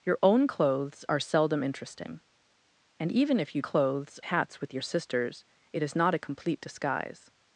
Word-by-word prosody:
Your 180 - +2
own 230 +9 +7
clothes 140 - 0
are 150 - +2
seldom 155 +1 +2
interesting 135 0 -7 0.8
and 160 - -1
even 265 0 +4
if 140 - -4
you 145 - -1
clothes 140 0 0
hats 170 -2 -1
with 140 0 -8
your 130 - -5
sisters 125 -4 -2 0.3
it 165 - -1
is 150 +2 -3
not 170 +1 +4
a - - -1
complete 150 +3 -5
disguise. - - -5
150 Hz, 165 wpm, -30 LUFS, 140-170 Hz, 0.8 s, own